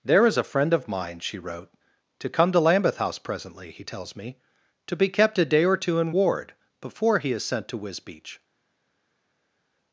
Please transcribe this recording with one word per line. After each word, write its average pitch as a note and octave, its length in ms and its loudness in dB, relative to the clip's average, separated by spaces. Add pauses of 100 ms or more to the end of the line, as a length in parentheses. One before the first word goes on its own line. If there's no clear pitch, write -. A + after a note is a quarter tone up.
"There E3+ 220 6
is A3+ 100 4
a A#2+ 80 2
friend D3+ 300 2
of D#3 140 0
mine," F2 320 -6
she - 180 -8
wrote, E2+ 340 -10 (460)
"to C#3 120 -6
come F3 240 2
to F3+ 60 6
Lambeth E3 380 4
House G2 220 -2
presently, F#2 500 -10
he E2 140 -18
tells F#2+ 340 -12
me, A2 240 -12 (480)
to F3+ 80 -6
be F#3 140 2
kept G#3+ 300 2
a E3+ 60 4
day D#3 200 4
or F#3 120 2
two E3+ 220 -2
in E3 140 -2
ward E3 420 0 (300)
before G#3 360 0
he C3 140 -2
is G#2+ 100 -2
sent A2+ 260 -4
to A#2 100 -6
Wisbeach. F#2+ 600 -12 (1500)